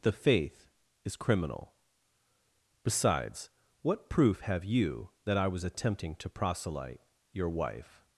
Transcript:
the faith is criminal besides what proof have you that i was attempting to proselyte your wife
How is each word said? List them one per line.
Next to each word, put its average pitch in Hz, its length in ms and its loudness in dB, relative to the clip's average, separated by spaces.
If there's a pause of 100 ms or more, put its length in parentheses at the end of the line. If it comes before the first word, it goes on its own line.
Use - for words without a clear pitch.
the 110 100 4
faith 101 560 0 (380)
is 107 100 -6
criminal - 600 -2 (1080)
besides 73 680 0 (320)
what 180 260 -2
proof 117 320 6
have 90 240 -2
you 95 460 0 (140)
that 101 120 2
i 95 100 2
was 92 160 -2
attempting 90 520 -4
to - 140 -10
proselyte 76 760 -4 (320)
your 90 160 -2
wife 76 540 -6 (140)